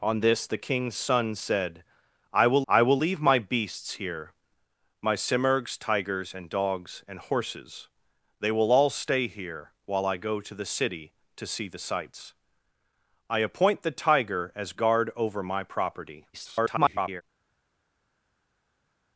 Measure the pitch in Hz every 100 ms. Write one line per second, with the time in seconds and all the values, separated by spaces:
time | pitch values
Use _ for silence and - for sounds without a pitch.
0 | 104 110 113 113 - 107 - 127 123 -
1 | - 127 113 107 - 101 90 82 _ _
2 | _ _ _ 98 120 139 135 107 120 135
3 | 165 180 147 135 98 123 104 - - -
4 | 95 82 78 _ _ _ _ _ _ _
5 | 107 104 - 123 131 135 117 - - 104
6 | 95 95 92 95 85 101 98 92 87 -
7 | - 92 - 131 107 78 62 - - _
8 | _ _ _ _ 104 110 110 127 143 -
9 | - 131 120 101 90 80 - _ - 98
10 | 95 95 107 107 101 98 101 - 123 87
11 | 76 _ _ - 104 - 101 87 - 92
12 | 78 - - _ _ _ _ _ _ _
13 | _ _ _ 113 107 - 196 208 165 139
14 | - 151 104 92 87 104 98 - 113 113
15 | 113 120 110 101 92 98 95 - 92 -
16 | 80 76 _ - - - 113 - 143 -
17 | 92 90 _ _ _ _ _ _ _ _
18 | _ _ _ _ _ _ _ _ _ _
19 | _